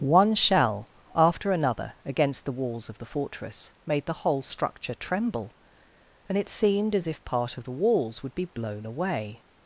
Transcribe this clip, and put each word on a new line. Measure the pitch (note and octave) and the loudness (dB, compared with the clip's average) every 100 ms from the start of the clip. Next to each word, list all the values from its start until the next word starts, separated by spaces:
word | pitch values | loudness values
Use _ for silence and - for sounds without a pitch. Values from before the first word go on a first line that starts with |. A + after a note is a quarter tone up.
One | C#3 E3+ G#3 | 6 6 6
shell | A3 - F#3 A#2+ G2+ A2 - - | 4 4 6 4 0 -10 -20 -6
after | E3 E3 - G3+ | 4 4 4 -2
another | F3+ C#3+ A2 G#2+ - | 2 2 0 -6 -10
against | - C3 C#3 C3+ | -6 0 2 2
the | - | -4
walls | B2 C3 A#2 - | -4 -4 -4 -8
of | G#2+ | -10
the | |
fortress | - C#3+ C#3 - - - - _ | -8 -6 -6 -6 -10 -10 -12 _
made | - D3 D3+ | -4 -2 -2
the | D#3+ | -2
whole | F3+ C#3 | 0 0
structure | - - - - - | -2 -2 -2 -4 -8
tremble, | B2 - F#3 A#3 A#2+ G#2 _ _ _ _ _ _ _ - | -8 -4 -2 -2 -4 -8 _ _ _ _ _ _ _ -2
and | G3 | -2
it | - | 0
seemed | - G#3 G3+ G#3+ | 2 2 2 0
as | G3+ | 0
if | E3 D#3 | -2 -6
part | - B2 A#2+ | -4 -2 -2
of | - | -6
the | A#2 | -8
walls | B2+ G#3+ G#3+ A2+ - | 0 2 2 0 -6
would | C3+ | -8
be | - | -6
blown | F3+ - A2 G#2 A2 | -6 -4 -6 -6 -8
away. | B2 F#3 C#3 G#2+ A2+ _ _ | -4 -2 -2 -4 -12 _ _